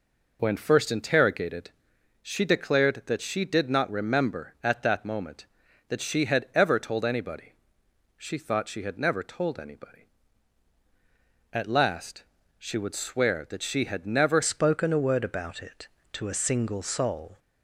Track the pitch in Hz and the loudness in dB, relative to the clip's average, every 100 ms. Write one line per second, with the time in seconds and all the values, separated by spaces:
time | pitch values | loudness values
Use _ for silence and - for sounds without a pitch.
0 | _ _ _ _ 110 101 - 151 - 110 | _ _ _ _ -2 0 4 4 4 -4
1 | - 160 117 - 87 87 - _ _ _ | 2 4 4 2 -6 -6 -14 _ _ _
2 | _ _ - - 202 175 - 139 139 135 | _ _ -10 -4 2 2 4 4 4 0
3 | - 113 - 190 185 160 131 135 98 104 | -4 -4 -2 -6 0 0 2 0 0 -4
4 | 107 135 127 87 76 _ 120 120 120 104 | 0 2 0 -4 -12 _ -2 0 0 0
5 | 107 110 85 71 - _ _ _ _ 120 | -2 -6 -8 -14 -20 _ _ _ _ -8
6 | - 156 135 135 - 156 180 120 - 113 | -4 -2 2 0 2 2 4 2 0 -2
7 | 113 123 90 78 - _ _ _ _ _ | 0 -2 -4 -12 -14 _ _ _ _ _
8 | _ _ - 151 - 107 - 110 98 92 | _ _ -8 -8 -2 -2 -2 -8 -8 -2
9 | 147 101 - - 175 - 76 73 - - | -2 -2 -6 -4 -4 -4 -12 -16 -20 -20
10 | _ _ _ _ _ _ _ _ _ _ | _ _ _ _ _ _ _ _ _ _
11 | _ _ _ _ _ 117 107 127 127 85 | _ _ _ _ _ -6 0 4 4 0
12 | - - _ _ _ _ - 117 101 - | -12 -18 _ _ _ _ -6 -4 -4 -6
13 | - 123 120 85 71 95 - 139 120 95 | -6 2 2 2 -6 -8 -4 -2 -2 -4
14 | 95 123 151 160 - - 156 156 165 156 | 0 2 4 4 2 2 2 4 2 2
15 | 131 131 107 92 85 - 98 _ - _ | 2 2 0 -4 -6 -10 -16 _ -20 _
16 | _ - 104 92 - 127 110 101 - - | _ -8 -4 -2 0 0 0 -2 -4 -2
17 | 123 80 80 - _ _ | 0 -2 -10 -20 _ _